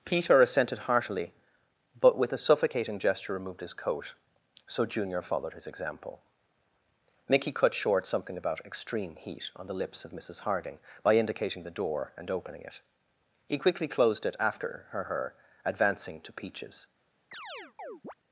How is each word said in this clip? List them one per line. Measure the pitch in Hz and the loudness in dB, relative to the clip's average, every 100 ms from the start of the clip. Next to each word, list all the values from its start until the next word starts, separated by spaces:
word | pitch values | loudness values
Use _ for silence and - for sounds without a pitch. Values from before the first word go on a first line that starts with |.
Peter | - 175 - 139 | 0 -2 6 8
assented | 123 - 123 110 | 8 6 2 -2
heartily, | - 120 120 95 87 _ _ _ _ _ _ 120 | 2 2 2 -4 -4 _ _ _ _ _ _ 6
but | 127 107 | 6 6
with | 120 | 0
a | 131 | 0
suffocating | - 151 160 127 113 101 | 4 4 4 0 -2 0
gesture | 101 95 - | 0 0 -4
removed | 95 92 87 | -6 -6 -8
his | 87 | -12
coat, | - - 73 - - _ _ _ - - | -4 -2 -2 -6 -18 _ _ _ -20 -8
so | - | -2
Junior | 110 117 98 90 | -2 0 -2 -4
followed | - 73 78 | -2 -4 -4
his | - - | -10 -14
example. | - 78 76 - - _ _ _ _ _ _ _ _ _ _ - | -8 -8 -8 -12 -14 _ _ _ _ _ _ _ _ _ _ 2
Mickey | 139 139 | 2 2
cut | - 120 | 4 2
short | - 110 98 | 4 2 2
something | - 101 - | 2 -4 -2
about | 90 87 78 | -6 -4 -4
"extreme | 101 - - 113 92 | -8 -12 -6 -4 -6
heat" | 78 - 64 - | -10 -12 -10 -12
on | - 92 | -12 -8
the | |
lips | 95 95 - | -6 -6 -8
of | 90 | -12
Missus | 90 - 87 | -12 -10 -6
Harding | 107 95 73 71 - - | -2 -2 -4 -14 -20 0
by | 104 | 4
indicating | 110 110 107 101 92 | 4 4 -2 -4 -4
the | 85 85 | -10 -4
door, | 90 76 67 - | -2 -2 -4 -8
and | 95 | -6
opening | 92 - 76 | -6 -6 -14
it. | - - _ _ _ _ _ _ _ | -14 -18 _ _ _ _ _ _ _
He | 143 | 2
quickly | 185 175 156 | 2 2 -4
closed | - 117 107 | 4 4 4
it | 101 - | -4 0
after | 107 - - - - | -2 0 -8 -8 -8
her | 104 | -6
her, | 92 80 64 _ _ _ | -4 -4 -4 _ _ _
advancing | - 98 104 98 - 80 | -4 2 2 2 -8 -12
to | - | -14
Peaches. | - 95 - 55 - - _ _ _ _ - 960 554 349 - 659 349 - - _ | -12 -12 -10 -12 -14 -16 _ _ _ _ -14 -12 -12 -14 -16 -14 -12 -14 -16 _